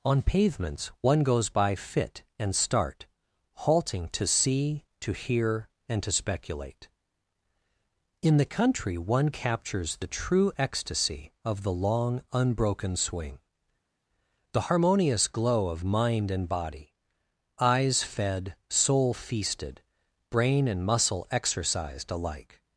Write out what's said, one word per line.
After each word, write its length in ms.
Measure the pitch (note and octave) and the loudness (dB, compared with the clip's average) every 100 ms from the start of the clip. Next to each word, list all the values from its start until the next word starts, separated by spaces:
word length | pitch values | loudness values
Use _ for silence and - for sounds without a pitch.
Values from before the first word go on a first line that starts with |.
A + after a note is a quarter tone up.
On 200 | C3 C#3 | 4 2
pavements 680 | - F#3 G#3 C#3+ E2 D2 - - | 4 4 2 2 -4 -4 -10 0
one 200 | B2 D#3 | 4 4
goes 280 | C3 A#2+ G#2+ | 4 4 2
by 260 | G#2 G2+ | 2 2
fit 480 | G2 - D#3 G2 - _ - | 0 -2 -4 -4 -8 _ -6
and 160 | G#2 | -2
start, 500 | - - A#2+ D2+ - - _ _ _ _ | 0 2 2 0 -4 -20 _ _ _ _
halting 560 | - - E3 D#3 F#2 E2 | -4 2 2 2 -6 -6
to 160 | - | -4
see, 600 | G2 - - C3+ D3 D3+ _ _ | 0 2 2 2 0 -4 _ _
to 120 | - | -6
hear, 580 | F#2+ - A#2+ A2+ A2 A2 _ - | -6 -2 0 0 -2 -6 _ -4
and 140 | A2+ | -4
to 100 | G#2 | 0
speculate. 760 | - - F#2 - D2+ C#2 - - _ _ _ _ _ _ _ _ _ _ _ _ _ | -2 -2 -6 -6 -8 -8 -14 -20 _ _ _ _ _ _ _ _ _ _ _ _ _
In 140 | D#3+ D3 | 4 4
the 80 | |
country 520 | - - B3 C4 G2+ F2 | 4 2 2 2 -4 -4
one 320 | F2 B2+ D3 | 0 0 0
captures 680 | - B2 A#2 - G2 E2+ - | 0 -2 -2 -4 -4 -4 -6
the 100 | - | -8
true 460 | - - F#3 G3 - | -8 2 2 2 0
ecstasy 760 | C3+ - - C#3 - D2 D2+ _ | -4 -4 -6 -4 -2 -4 -12 _
of 160 | A2+ G2+ | -4 -2
the 120 | G2 | -2
long, 500 | F2+ G2 A#2 A#2+ B2 - | 0 0 0 0 -2 -4
unbroken 600 | B2+ B2+ A2+ A2 G2 G2 | 0 0 2 0 0 -2
swing, 420 | F2+ - F2 D2 C#2 _ _ _ _ _ _ _ _ _ _ _ | -2 -2 -4 -8 -12 _ _ _ _ _ _ _ _ _ _ _
the 160 | A#2+ - | -4 0
harmonious 580 | F3 F3 G3 E3 A2 - | 2 4 4 4 2 0
glow 420 | A2+ A#2 A#2 F#2 | 0 2 2 0
of 160 | E2 | -2
mind 460 | F#2 G#2+ A#2 A2+ G2 | 0 2 2 0 0
and 180 | F#2+ F2 | -2 -2
body, 460 | F2+ D#2+ D2+ - _ _ _ _ _ _ - | -4 -4 -10 -20 _ _ _ _ _ _ 0
eyes 440 | B2 B2+ C3+ B2 | 2 2 2 0
fed, 540 | - - G2+ F#2+ F#2+ - _ | -2 -4 -2 -2 -6 -14 _
soul 420 | - - C3+ B2+ | 0 2 2 2
feasted, 680 | A#2 - A2+ F#2+ - C#2+ C2 _ _ _ _ _ | -2 -6 -6 -4 -6 -10 -12 _ _ _ _ _
brain 360 | A#2 B2 C#3 C3+ | 0 2 2 2
and 160 | F#2+ | 0
muscle 440 | F#2 A2+ - F#2 - | 0 2 2 -2 -4
exercised 800 | B2 - - E2+ F#2 D2+ C2+ - | -2 -2 -2 -2 -4 -6 -10 -6
alike. 520 | F2 E2+ C#2+ - - _ | -4 -4 -6 -14 -20 _